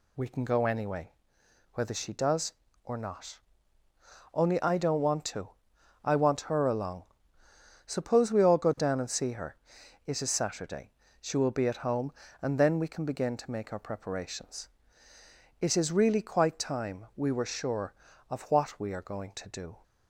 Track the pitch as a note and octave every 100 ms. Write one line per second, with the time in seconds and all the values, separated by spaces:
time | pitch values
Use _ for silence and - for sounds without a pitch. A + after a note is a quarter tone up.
0 | _ - B2+ - B2 A#2+ A#2 A2+ G#2 F#2
1 | E2 _ _ _ _ _ _ - A#2 A2
2 | - G#2 C3+ D#3+ - _ _ _ - A#2
3 | G#2+ F2+ - - _ _ _ _ _ _
4 | - - - - E3+ F3+ E3+ F3+ E3+ D#3
5 | D3 D3+ - G#2 F2+ _ _ _ _ _
6 | - D3+ D3 C#3+ - D#3 C3+ A2 F#2+ F2+
7 | - _ _ _ - - - - - -
8 | - A#3 A3+ G#3+ F#3 E3+ E3 D#3 C#3+ C3
9 | B2 - B2+ A#2 D#2+ - _ - - _
10 | - C#3 C3 - A2 - F2+ C#2+ C2 _
11 | _ _ - C#3+ C3 C3 B2 A#2+ B2+ A#2+
12 | C3+ - - - C#3 C#3 D3 E3 D#3+ -
13 | D3 C3+ B2 A#2+ - A2+ G#2+ G#2+ - A2
14 | - F#2 F2+ - - - - _ _ _
15 | - - - - _ _ F3 F3+ D#3 F3
16 | A3+ G#3+ - - D#3+ - - C3 A2 F#2+
17 | G#2+ - C#3+ B2 A#2+ - C#3 A2 G2 _
18 | - - _ C3 - D3 D3 - G#2 F#2
19 | - G2+ F#2+ - G2+ - E2+ - _ _